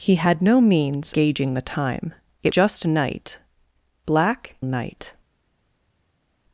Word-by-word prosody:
He 195 - +4
had 175 0 +1
no 220 +7 +5
means 155 - +2
gauging 145 -3 0
the 130 - -3
time. 145 +6 -5 0.3
It - - +1
just 190 +1 +2
night, 155 -5 -2 0.7
black 165 +11 0
night. 130 -3 -7
155 Hz, 110 wpm, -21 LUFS, 140-185 Hz, 0.7 s, no